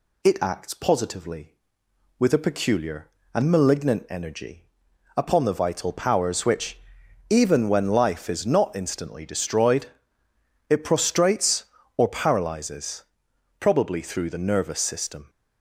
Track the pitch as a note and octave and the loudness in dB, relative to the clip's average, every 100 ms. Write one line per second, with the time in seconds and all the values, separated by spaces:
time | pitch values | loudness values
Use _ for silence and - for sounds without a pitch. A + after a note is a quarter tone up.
0 | _ _ F#3+ F#3+ F#2+ F2+ - - - D3 | _ _ 0 2 -4 -6 -10 -4 0 0
1 | A2+ F#2+ E2+ E2 D2+ _ _ _ _ _ | 0 -8 -12 -12 -14 _ _ _ _ _
2 | _ _ B2 D3 E3+ D3 - G2 D#2 D2+ | _ _ 2 2 0 -2 -2 0 -2 -10
3 | - _ _ A2+ D3 E3+ C3+ D3 C#3+ G#2+ | -16 _ _ -2 2 4 6 4 2 -2
4 | - F2+ E2 D2 A#1 D2 _ _ _ _ | -4 -10 -10 -10 -14 -16 _ _ _ _
5 | _ - - F3 A#2 F2 F2+ F2 F2+ - | _ -6 0 2 2 0 -2 -2 -6 -4
6 | B2+ G#2 F2+ F2 A#2+ A2 - - - - | 0 2 0 0 0 0 -4 -12 -20 -20
7 | - - - A3+ A#3 D3 G#2+ G2+ G2 A2 | -20 -20 0 2 4 4 4 2 2 2
8 | A#2+ F2 - E2 F#2+ F3 G3+ - F#2 - | 2 -2 -6 -6 0 2 2 -4 -8 -10
9 | E2+ D#2 D#2+ - - A2 A#2+ C3+ - _ | -12 -14 -10 -8 -2 2 4 2 -2 _
10 | _ _ _ _ _ _ _ D3+ D3+ D#3+ | _ _ _ _ _ _ _ 0 2 0
11 | - - F3 A3 - - - _ _ - | 2 2 2 2 -2 -2 -6 _ _ 0
12 | A#2 - E3 A2+ E2+ D#2+ D2+ D2 - - | 0 2 0 0 -2 -6 -10 -10 -12 -14
13 | _ _ _ _ _ _ G#3 D3+ G2+ E2+ | _ _ _ _ _ _ 2 2 0 -4
14 | - F#2+ E2+ F2 F#2 G2+ E2+ D2+ - D#2+ | -6 -4 -4 -4 0 0 0 -4 -6 -6
15 | - D#2 C#2+ _ _ _ | -10 -12 -20 _ _ _